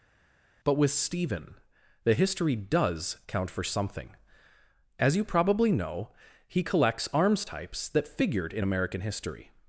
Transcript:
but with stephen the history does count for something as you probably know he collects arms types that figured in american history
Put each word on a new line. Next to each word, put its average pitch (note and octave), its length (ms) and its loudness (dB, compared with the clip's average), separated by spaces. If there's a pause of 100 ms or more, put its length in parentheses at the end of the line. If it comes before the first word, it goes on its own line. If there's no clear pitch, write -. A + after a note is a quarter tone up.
(640)
but C#3+ 100 4
with C#3+ 160 4
stephen C3+ 680 -4 (460)
the A2+ 100 6
history D#3+ 420 2
does G2 680 -2
count F#2 240 -4
for F#2 140 -6
something - 520 -6 (840)
as C#3 180 2
you G#3 80 0
probably G3+ 480 2
know F2 400 -2 (340)
he F3+ 180 -2
collects C3+ 500 2
arms G3 320 2
types - 460 -10
that - 180 0
figured G2 460 -2
in G2+ 120 -2
american F#2 380 0
history E2+ 500 -8 (180)